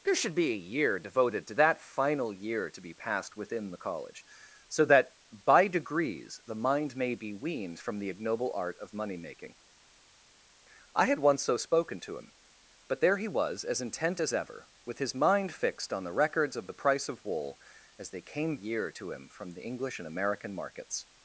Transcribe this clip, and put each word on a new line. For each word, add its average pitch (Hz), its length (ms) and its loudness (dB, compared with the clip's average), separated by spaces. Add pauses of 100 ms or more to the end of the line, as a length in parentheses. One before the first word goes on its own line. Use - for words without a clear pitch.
"There 381 120 4
should 190 180 0
be 156 180 4
a 95 160 -4
year 117 300 2
devoted 104 500 2
to 110 80 -10
that 151 240 6
final 135 540 0
year 101 380 -2
to - 100 -16
be 87 120 -10
passed 101 440 -4
within 107 320 -4
the 90 80 -8
college, 80 480 -8 (420)
so - 180 2
that, 135 300 6 (160)
by 147 360 6
degrees, 139 800 -4
the 113 80 -6
mind 135 400 0
may 127 180 -2
be 107 220 -8
weaned 104 440 -6
from 104 200 -6
the 101 100 -4
ignoble 113 440 -2
art 90 260 -4
of 104 140 -12
money 104 240 -6
making." 73 400 -14 (1400)
I 180 100 6
had 254 140 0
once 143 240 4
so 127 120 2
spoken 160 440 0
to 80 180 -8
him; 58 140 -14 (560)
but 131 120 -2
there 190 180 4
he 214 100 -4
was, 101 360 0
as 120 160 -2
intent 160 400 -2
as 156 140 0
ever, 80 380 -4 (160)
with 120 120 -6
his 131 160 -2
mind 180 400 2
fixed - 380 -2
on 98 120 -4
the 87 120 -6
records 147 400 2
of 101 120 -6
the - 120 -12
price 139 300 2
of 123 160 -10
wool 76 340 -2 (380)
as 98 140 -12
they 90 100 -8
came 151 340 -2
year 104 400 -4
to 87 180 -8
him 67 160 -10
from 95 220 -10
the 87 120 -12
English 123 380 -6
and 85 60 -8
American 98 460 -2
markets. - 540 -8 (180)